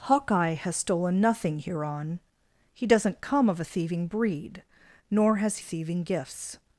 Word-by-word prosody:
"Hawkeye 210 - +3
has 165 +3 -4
stolen 180 +1 +1
nothing, 225 -9 +2
Huron. 150 +1 -5 0.5
He 245 - -4
doesn't 215 -4 +4
come 275 -5 +3
of 175 -3 -1
a - - -3
thieving 175 0 -3
breed, 190 -3 -3 0.5
nor 215 +1 +5
has 210 0 0
thieving 170 +1 -5
gifts. 160 -7 -6
180 Hz, 140 wpm, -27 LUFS, 165-215 Hz, 0.5 s, nor